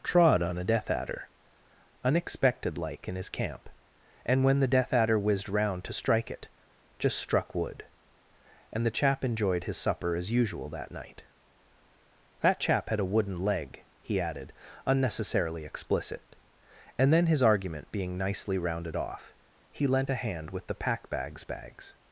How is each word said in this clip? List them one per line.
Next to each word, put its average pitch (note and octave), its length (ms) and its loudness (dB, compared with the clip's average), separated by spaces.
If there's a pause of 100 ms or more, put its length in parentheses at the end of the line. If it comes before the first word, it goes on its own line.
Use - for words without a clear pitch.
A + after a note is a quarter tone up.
Trod D#3 380 6
on F2 160 0
a F2+ 60 -2
death A2 260 0
adder C2 400 -4 (720)
unexpected B2+ 760 0
like D#2 280 -6
in F#2 80 -4
his F2+ 140 -4
camp, D#2+ 400 -6 (540)
and C3 180 2
when C3+ 180 4
the C3 80 4
death B2+ 260 2
adder A2+ 240 4
whizzed G2+ 320 2
round G2+ 340 0
to - 80 -6
strike - 380 0
it, - 180 -10 (500)
just - 200 0
struck - 360 0
wood, E2 300 -4 (880)
and A#2 140 -2
the A#2 40 4
chap C#3 320 0
enjoyed G#2+ 420 0
his G2 120 -4
supper F2 400 -2
as F2+ 160 -2
usual F#2 380 0
that D#2+ 200 -8
night. - 340 -12 (1160)
That F#3 180 4
chap A#2+ 300 0
had A2 120 0
a F#2 100 0
wooden G2 300 0
leg," F2+ 440 -2 (160)
he G2+ 180 -2
added, D#2 360 -4 (320)
unnecessarily G#2 800 0
explicit; - 720 -4 (600)
and C3+ 140 4
then E3+ 140 4
his D#3 160 2
argument F#2+ 500 2
being F#2 240 -2
nicely F#2+ 400 -2
rounded E2+ 400 -2
off, - 380 -6 (360)
he - 160 -2
lent C3 240 2
a C#3 60 -2
hand F#2+ 380 -4
with F#2 160 -6
the G2 80 -2
pack - 340 -4
bags D2 320 -6
bags. - 540 -12 (160)